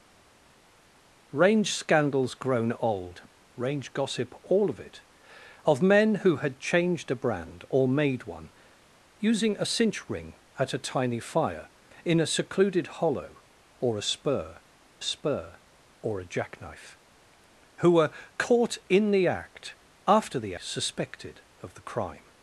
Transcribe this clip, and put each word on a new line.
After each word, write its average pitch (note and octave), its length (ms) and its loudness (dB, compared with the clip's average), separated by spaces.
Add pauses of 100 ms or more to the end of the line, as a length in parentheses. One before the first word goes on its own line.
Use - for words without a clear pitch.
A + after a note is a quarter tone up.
(1300)
Range G3 360 4
scandals C#3+ 640 2
grown A#2 440 0
old; F#2 440 -4 (340)
range C3 360 -6
gossip - 500 -4
all G3 260 2
of A#2+ 100 -8
it, - 220 -18 (640)
of C#3+ 160 4
men G3+ 340 6
who F3 220 2
had C3 240 -6
changed F3 500 0
a C3 60 -2
brand F2 500 -6
or C3 200 2
made C3+ 380 0
one, D#2+ 260 -14 (680)
using G#3 400 0
a F#3 80 -2
cinch - 420 -2
ring E2 280 -10 (240)
at C3+ 160 -2
a C3 100 -8
tiny B2 340 -2
fire G2 500 -4 (360)
in E3 140 2
a D3+ 80 0
secluded F#3 760 -2
hollow, C3+ 360 -2 (420)
or A#2 180 0
a G#2 60 -6
spur E2+ 580 -4 (420)
spur, F2 560 -6 (440)
or G#2 180 -4
a F2+ 60 -12
jackknife; - 720 -10 (800)
who F3 140 6
were D#3 180 4 (260)
caught A#3 400 2 (140)
in G#3 220 4
the F#3+ 140 4
act, - 480 -6 (320)
after G3 320 4
the G2+ 200 -6
suspected - 840 -8 (220)
of - 100 -14
the - 140 -20
crime. F2+ 440 -8 (120)